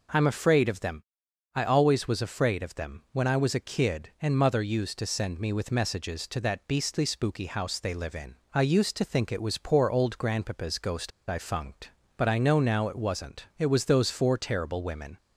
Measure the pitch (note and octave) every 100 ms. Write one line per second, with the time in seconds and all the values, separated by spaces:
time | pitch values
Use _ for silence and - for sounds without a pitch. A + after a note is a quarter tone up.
0 | - D3+ D3 - E3 D#3 A#2 F#2+ F2+ D#2
1 | _ _ _ _ _ C3+ A#2 C3+ D3 C3+
2 | - A2+ A2 - B2+ F#2 F2 - D2 C#2+
3 | _ C3 B2+ C3+ C3+ B2+ - - A#2+ D#2+
4 | - _ D3+ C3+ C3+ A#2+ G#2 A2 G2 -
5 | G#2 - G2 E2+ A2 G#2 - B2 G#2+ F2+
6 | - E2 - B2+ A2 G2 - C#3+ - -
7 | D3 - A2 - F#2 G#2+ F#2 - F#2+ F2
8 | E2 E2 C#2 - _ C#3+ C#3 F3+ G#3 -
9 | G3 C#3 A2 G2 G#2+ - - D3+ A#2+ B2+
10 | B2+ - A#2 A2 G#2+ - E2+ - G2+ E2+
11 | - _ - F2 - E2+ C#2 - - _
12 | _ - A2+ A2+ C3 D3+ B2+ G#2+ G#2+ -
13 | G#2 F2+ - - - _ D#3 C3+ - C3+
14 | A#2 - B2+ B2+ - G2+ D#2+ F2+ F2 D2+
15 | C#2+ F2 _